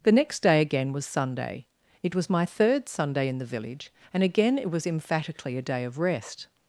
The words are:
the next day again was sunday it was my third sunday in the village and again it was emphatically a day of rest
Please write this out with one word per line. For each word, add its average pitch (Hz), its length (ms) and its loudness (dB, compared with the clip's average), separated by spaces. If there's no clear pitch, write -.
the 220 80 6
next 262 300 4
day 160 200 6
again 139 320 -2
was 139 120 -6
sunday 127 600 -6
it 175 140 -4
was 180 160 -2
my 175 160 2
third 247 420 2
sunday 139 400 0
in 131 100 -2
the 127 80 -6
village 117 460 -8
and 185 100 2
again 214 340 4
it 180 140 -4
was 165 160 -2
emphatically 156 680 -4
a 131 40 -4
day 127 220 -4
of 123 140 -8
rest 165 500 -4